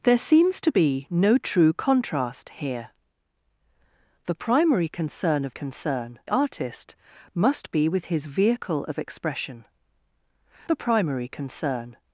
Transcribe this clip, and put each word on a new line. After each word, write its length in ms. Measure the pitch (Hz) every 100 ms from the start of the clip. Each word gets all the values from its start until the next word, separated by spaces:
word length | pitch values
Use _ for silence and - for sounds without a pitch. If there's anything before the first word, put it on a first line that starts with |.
There 140 | - 240
seems 420 | - 311 359 -
to 100 | -
be 340 | 208 151 135 139
no 260 | 175 196 254
true 360 | - 185 160
contrast 760 | 160 - 262 - 151 123 - -
here. 400 | - 143 123 117 _ _ _ _ _ _ _ _ _ _ _ _ _
"The 80 | -
primary 560 | 160 - 254 339 220 165
concern 560 | - 156 - 175 147
of 80 | 135
concern 720 | - 139 - 160 131 117 123 -
artist 680 | 233 285 - 127 - - - _ - -
must 360 | 170 214 285 -
be 180 | 156 156
with 160 | 180
his 220 | - 165 143
vehicle 580 | 139 208 240 - 151
of 120 | - 147
expression" 680 | - - 160 139 - 117 - _ _ _ _ _ _ _ _ _ -
the 80 |
primary 520 | 320 - 226 165 135 123
concern. 720 | - 139 - 151 123 117 120 _